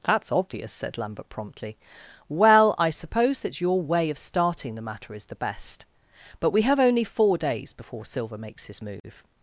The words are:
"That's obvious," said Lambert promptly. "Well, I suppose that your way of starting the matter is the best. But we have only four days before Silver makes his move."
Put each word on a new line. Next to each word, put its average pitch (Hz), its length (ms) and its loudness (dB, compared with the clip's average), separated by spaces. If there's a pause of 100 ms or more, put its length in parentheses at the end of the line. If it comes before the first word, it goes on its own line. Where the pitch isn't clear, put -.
"That's - 280 0
obvious," 123 420 -2
said - 240 -4
Lambert 107 320 -8
promptly. 107 480 -10 (500)
"Well, 214 520 6
I 165 100 2
suppose 233 520 0
that - 200 -6
your 180 180 2
way 165 300 0
of 143 80 -4
starting 175 560 0
the 110 80 -10
matter 110 320 -10
is 107 140 -10
the - 80 -12
best. - 500 -4 (540)
But 165 100 2
we 208 140 4
have 269 160 2
only 247 240 4
four 202 340 2
days 127 380 -4
before 110 300 -12
Silver 113 340 -6
makes 110 260 -6
his - 180 -6
move." 101 440 -12 (180)